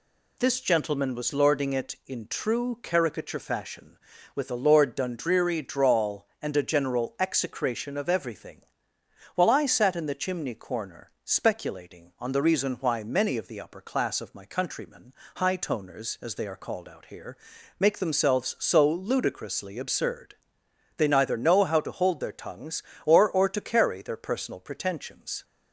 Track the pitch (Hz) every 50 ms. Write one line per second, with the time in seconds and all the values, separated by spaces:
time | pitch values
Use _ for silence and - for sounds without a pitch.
0 | _ _ _ _ _ _ _ _ 247 254 - - - - 175 156 143 - 151 139
1 | 139 131 127 123 120 - - 139 143 147 147 131 143 139 135 135 131 - - _
2 | _ - 131 117 107 - - - - 214 226 240 240 247 240 _ - - 170 170
3 | 165 160 - 175 - - - 135 - - 127 107 95 - - - - 76 - _
4 | _ - - - - - _ 143 131 - 127 123 131 147 151 151 147 131 - -
5 | 127 123 120 117 - - 180 185 175 175 170 160 135 - - 139 139 131 120 113
6 | 107 104 101 98 _ _ _ _ - 151 135 147 131 - 156 143 139 131 123 120
7 | 117 113 _ - 185 185 - - - 156 - - 151 131 117 - - 143 139 143
8 | 143 160 180 185 - 127 107 - - 92 78 78 _ _ _ _ _ _ _ _
9 | _ _ _ _ - - _ - 175 202 254 294 302 254 - - 220 190 170 170
10 | 160 147 139 - - 190 185 175 151 131 113 _ - - 131 117 101 95 85 80
11 | - _ _ _ _ - - - - 226 214 - - 131 101 92 90 87 - 85
12 | 82 87 _ _ 120 127 131 139 143 165 165 131 131 135 127 - 135 127 117 113
13 | 107 110 131 180 220 202 135 113 101 - 117 101 90 - - 98 _ - - 135
14 | 123 - - - 117 - - 98 95 _ - - 185 - - - 104 - - 90
15 | 90 123 _ _ - - _ - 185 185 190 180 - - 135 107 95 92 85 87
16 | 113 - - _ - 120 - - 110 101 95 _ - - 110 92 87 87 82 80
17 | - - 104 87 85 113 131 _ - - - - - - _ _ 185 208 208 -
18 | 190 165 147 - - 143 131 131 120 - - _ - - - 160 147 151 160 180
19 | 190 202 262 262 - 139 - - 117 101 - - 104 98 98 117 131 - - -
20 | 165 123 85 76 - _ - _ _ _ _ _ _ _ _ _ _ _ _ -
21 | 156 147 147 135 135 127 123 113 123 160 180 202 190 147 160 156 - 131 - -
22 | 180 185 170 127 123 110 - - - 104 90 92 120 156 - - - - - -
23 | - 151 160 180 208 190 - 185 190 185 - 208 - - - 233 185 113 92 95
24 | - - 113 - - - 123 - - - 104 90 _ - 139 - - 185 175 143
25 | - - - - _ - - - - _ _ _ _ _